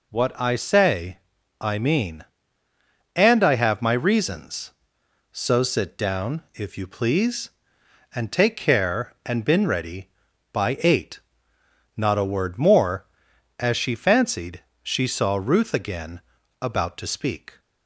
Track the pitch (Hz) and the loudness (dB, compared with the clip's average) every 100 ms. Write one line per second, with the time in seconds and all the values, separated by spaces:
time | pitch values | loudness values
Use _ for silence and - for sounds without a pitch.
0 | _ 107 127 - 123 123 - 202 190 95 | _ -2 -2 0 -2 -2 2 4 4 2
1 | 87 90 _ _ _ _ 107 104 123 160 | -6 -12 _ _ _ _ -4 -2 0 0
2 | 92 78 - _ _ _ _ _ _ _ | -2 -8 -18 _ _ _ _ _ _ _
3 | _ - 214 240 180 127 117 104 113 120 | _ 2 4 6 4 4 2 2 0 2
4 | 156 220 - 82 69 - - _ _ _ | 2 0 -2 -8 -10 -14 -14 _ _ _
5 | _ _ _ - - 123 127 - 95 - | _ _ _ -10 0 2 2 -2 -4 -4
6 | 101 95 104 160 _ - 101 - 92 - | -4 -2 -4 -6 _ -10 -8 -8 -10 -4
7 | 117 160 233 233 - _ _ _ _ _ | 0 2 0 -4 -12 _ _ _ _ _
8 | _ 120 113 - 220 226 - 120 90 92 | _ -8 -4 2 2 2 2 2 2 -2
9 | 120 _ - 120 113 175 196 90 82 92 | -6 _ -4 -2 2 2 2 -2 -4 -12
10 | - _ _ _ _ 107 101 135 170 131 | -14 _ _ _ _ -2 -2 2 2 2
11 | - - _ _ _ _ _ _ _ - | -2 -20 _ _ _ _ _ _ _ -2
12 | 107 101 98 98 92 90 165 202 95 92 | 2 2 0 -2 -4 0 4 6 4 -4
13 | _ _ _ _ _ - 123 120 - 113 | _ _ _ _ _ -4 -2 -2 -4 -2
14 | - 240 - - 87 87 _ _ - - | 2 2 2 -4 -8 -12 _ _ -8 -2
15 | 127 - 104 101 98 190 220 123 98 87 | -2 0 0 0 2 0 2 -4 -4 -8
16 | 80 87 _ _ _ _ 123 104 87 - | -10 -14 _ _ _ _ -4 -2 -4 -6
17 | - - 139 80 - _ _ _ | -10 -6 -6 -8 -14 _ _ _